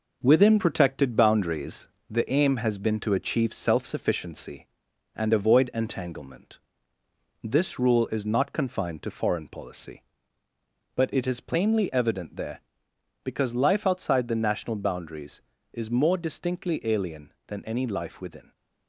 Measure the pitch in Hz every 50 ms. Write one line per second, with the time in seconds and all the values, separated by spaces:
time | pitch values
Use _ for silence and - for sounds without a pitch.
0 | _ _ _ _ - 123 151 156 196 214 220 208 - 175 - - 143 131 - -
1 | 143 127 113 110 117 107 110 110 92 85 80 76 69 82 - - - _ _ _
2 | _ _ 107 113 117 - 131 143 147 139 135 120 110 113 104 98 101 110 107 107
3 | - 110 101 92 - - - 117 113 113 - - - - 113 123 - - - 147
4 | - - 107 - - 87 80 - - - 71 - - _ _ _ _ _ _ _
5 | _ _ _ - 110 110 110 107 98 110 113 127 131 123 - 113 113 104 - 98
6 | 90 90 80 78 71 67 65 60 - _ - _ _ _ _ _ _ _ _ _
7 | _ _ _ _ _ _ _ _ - 110 113 156 185 - - - 123 123 120 117
8 | 113 - 110 110 101 107 110 120 139 - - - 143 123 - - 92 87 82 78
9 | - 107 - - - 104 90 82 78 - - 80 69 64 65 - - - 62 -
10 | _ _ _ _ _ _ _ _ _ _ _ _ _ _ _ _ _ _ _ -
11 | 135 - - 135 123 127 123 - _ - 165 165 196 214 220 220 214 165 - 127
12 | 117 117 101 95 87 78 - 90 85 73 73 - _ _ _ _ _ _ _ _
13 | _ _ _ _ _ 131 - - 139 120 117 123 135 151 196 208 - 190 185 -
14 | - - 139 131 123 117 113 113 110 107 107 - - - 110 104 98 101 90 90
15 | 85 78 80 78 73 71 - - _ _ _ _ _ _ - 117 113 110 120 123
16 | 143 165 185 180 165 160 - - - 175 180 175 - 185 165 - - 113 110 104
17 | 95 85 78 76 73 73 _ _ _ - 104 101 - 110 113 123 131 120 101 90
18 | 87 - - - 92 87 - 76 - - _ _ _ _ _ _ _